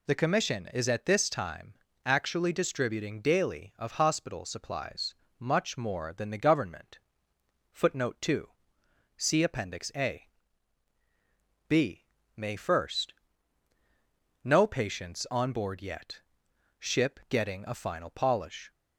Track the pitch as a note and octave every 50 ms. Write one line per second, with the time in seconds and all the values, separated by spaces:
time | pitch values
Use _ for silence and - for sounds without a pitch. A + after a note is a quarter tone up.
0 | _ - C#3 - E3 D#3+ F#3 A3 - - A#2 G2+ F2 F2+ - B2 B2+ B2+ A#2+ -
1 | _ - F#3+ G3+ - - - - G2 E2+ D#2 - - G2+ - _ _ _ _ _
2 | _ B2+ C3+ C#3+ - - - F3 F3 F3 D#3+ F#3+ F3+ - - - C3 A#2 A2 A2
3 | G#2 G2+ G#2+ G#2+ G#2+ C#3+ E3 F#3+ F3+ B2 E2 D2 - - _ - A2+ A2+ - -
4 | D#3 D#3 D#3+ - _ - F2 E2+ F2+ - - - - - - D#2+ - - - -
5 | - - - _ _ _ _ _ A#2 B2 C#3+ F3+ - - - C3 A#2 A2 F#2+ E2+
6 | D#2 D#2+ F#2+ - G#2+ G#2 G#2+ G#2 - D3 D#3+ D3 A#2 F2 D#2 - - _ - -
7 | _ _ _ _ _ _ _ _ _ _ _ _ _ _ _ - - E3 - C3+
8 | B2 A#2 - _ - - D3 G#2+ - - _ _ _ _ _ _ _ _ _ _
9 | _ _ _ - - - - D#3 E3 E3+ - A#2+ G2+ F#2 F2 F2 - - - C#3
10 | C3+ A#2 D2+ D2+ - _ _ _ _ _ _ _ _ _ _ _ _ _ _ _
11 | _ _ _ _ _ _ _ _ _ _ _ _ _ _ D3+ D#3+ D#3 F3+ - _
12 | _ _ _ _ _ _ _ - G#2+ G#2 G#2+ - - - F3+ C3+ D2+ - - -
13 | - - _ _ _ _ _ _ _ _ _ _ _ _ _ _ _ _ _ _
14 | _ _ _ _ _ _ _ _ _ B2 C#3+ F3 G#3 G#3 - C3+ G#2+ G2 - -
15 | F#2 E2+ E2+ - - - B2 A#2+ B2 C3 B2 A#2+ G#2 F#2+ F#2+ F2+ G2 F#2+ E2 D#2
16 | - - - - _ _ _ _ _ _ _ _ _ _ _ _ - - - C3+
17 | A#2+ C#3 _ - - _ - A#2 G#2+ G#2 F#2+ F#2 G#2 G#2 A#2+ - - G2+ E2 E2
18 | E2 E2+ _ - - C3 B2 G#2 E2 D#2+ - - - - _ _ _ _ _